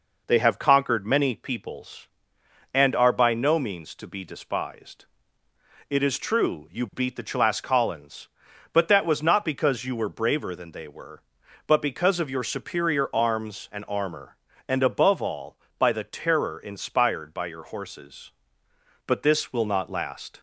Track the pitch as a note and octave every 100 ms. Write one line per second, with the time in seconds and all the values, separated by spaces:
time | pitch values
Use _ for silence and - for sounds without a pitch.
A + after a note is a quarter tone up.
0 | _ _ - A#2+ A#2+ - - C#3 C3+ A2+
1 | G2+ C#3+ C#3 A#2 - A#2 E2+ C#2+ - -
2 | - _ _ _ _ _ _ C3+ C3+ G#2+
3 | B2 A2 A#2+ A2+ C3+ D#3+ A#2+ F2 D#2 -
4 | F2+ G2 F#2 F2 - G2 D2 G#1+ - -
5 | _ _ _ _ _ _ _ - _ C#3
6 | C#3 - - A3+ D#3 E2 D#2 G2 B2 -
7 | B2+ A#2+ A2 C3 A2 - - C3 A2+ D#2
8 | D2 - - _ _ - - E3 E3 G3+
9 | E3+ C#3 D#3+ G3 - D3 D3 A#2+ B2+ A#2
10 | G#2+ E2+ A2+ C#3+ G#2+ F2 E2+ E2 D#2 D2
11 | C#2+ D2+ _ _ _ - - D3+ D3 -
12 | F#3 F3 C#3+ C3 A#2+ B2 - F3 E3+ D3
13 | C#3 A2+ A#2 A2 A2 G#2 - G#2 G#2 G2+
14 | F#2+ D#2 C2+ _ _ _ - C3 C3 G#2
15 | F3 F3 G#2 D2 C#2+ _ _ _ B2+ G#2+
16 | G#2 - E3 D#3+ G2+ D#2+ G#2+ G2+ - B2+
17 | A#2+ E2+ D#2 E2+ F2 E2 D#2 G#2+ F#2+ -
18 | C#2+ - - _ _ _ _ _ _ _
19 | - B2+ D3 D#3 - A#2+ G#2+ G2 F2 F#2
20 | D2+ C#2 - -